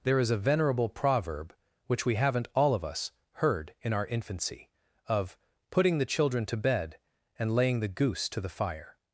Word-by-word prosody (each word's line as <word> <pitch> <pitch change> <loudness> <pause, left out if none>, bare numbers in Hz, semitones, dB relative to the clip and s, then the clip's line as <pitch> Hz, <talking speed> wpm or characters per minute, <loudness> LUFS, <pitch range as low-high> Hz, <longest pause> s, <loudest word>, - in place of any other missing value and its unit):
There 130 +1 +4
is 120 -2 +2
a 115 - +3
venerable 135 0 +2
proverb 90 - -1 0.3
which 125 - 0
we 120 -3 +2
haven't 125 0 +1
all 140 +1 +5
of 105 -8 -1
us 80 - -4 0.2
heard 75 - 0
in 115 -2 -1
our 105 0 0
infancy, 110 -6 -5 0.4
of 100 -5 -1 0.3
"putting 185 -3 +4
the 135 - +2
children 125 -6 +1
to 115 +3 -3
bed, 105 -10 0 0.4
and 115 0 -1
laying 125 -1 +3
the 105 - -1
goose 100 +2 0
to - - -5
the - - -6
fire." 80 -1 -6
120 Hz, 185 wpm, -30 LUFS, 105-130 Hz, 0.4 s, all